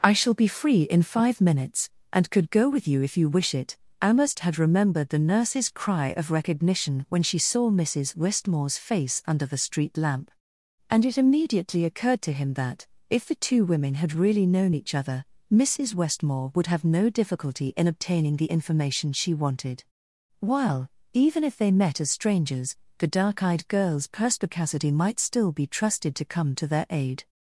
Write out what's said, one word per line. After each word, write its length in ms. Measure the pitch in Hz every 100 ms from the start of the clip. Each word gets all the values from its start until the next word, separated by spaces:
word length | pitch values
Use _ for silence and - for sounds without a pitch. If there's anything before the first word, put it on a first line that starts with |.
I 100 | 196
shall 200 | 208 247
be 140 | 220 214
free 360 | - 302 220
in 200 | 151 175
five 360 | 170 226 233 233
minutes, 520 | 180 143 131 - - - _
and 180 | 185 175
could 180 | 202 165
go 200 | 214 262
with 180 | 277 156
you 160 | 135
if 140 | 139 -
you 120 | 151
wish 240 | 170 175
it." 240 | 135 - - - -
Amherst 380 | 196 240 285 -
had 180 | 175 160
remembered 520 | 160 180 202 156 143
the 100 | 151
nurse's 500 | 156 208 233 269 233
cry 380 | - - 180 135 -
of 140 | 156
recognition 760 | 160 156 151 170 185 - 135 139
when 120 | 175
she 160 | 165 175
saw 320 | - 240 240
Missus 460 | 190 156 147 139
Westmore's 640 | - 175 202 - 160 143 -
face 420 | - 208 131 - -
under 180 | 151
the 140 | 139 139
street 360 | - - 147 -
lamp; 320 | 156 135 - _ _ _ _ _ _
and 160 | 226
it 140 | 247 254
immediately 680 | 262 294 320 208 180 175
occurred 380 | 165 - 240 254
to 100 | -
him 220 | 139 139
that, 320 | 135 127 - - - _
if 160 | 240 -
the 80 |
two 280 | 330 - 247
women 300 | 180 160 139
had 240 | 139 165
really 320 | 160 196 208 180
known 260 | 185 190
each 220 | 156 -
other, 320 | 143 135 131 - - _
Missus 460 | 214 269 - 262 185
Westmore 560 | 160 - 147 135 131
would 140 | 175 165
have 160 | 170
no 260 | 165 165 226
difficulty 600 | 226 208 175 143 - 135
in 180 | - 170
obtaining 480 | 165 - 175 151 147
the 160 | 160
information 640 | 165 - 156 143 - 151
she 180 | 139 -
wanted; 520 | 156 147 131 131 123 _ _ _ _ _ _
while, 500 | 202 277 240 135 131 - -
even 280 | 240 294 320
if 140 | 302 -
they 160 | 208
met 300 | 190 185 -
as 80 | 147
strangers, 680 | - 220 196 147 131 131 - - _
the 100 | 160
dark 340 | 185 202 202
eyed 240 | 185 170 -
girl's 400 | 202 190 147 -
perspicacity 840 | - 240 - 165 175 160 147 151
might 280 | 147 185 233
still 340 | - 247 196
be 140 | 147 143
trusted 480 | - 214 - 156 139
to 100 | 151
come 280 | 170 151
to 120 | 135 147
their 180 | 151 -
aid. 340 | 160 131 131 - _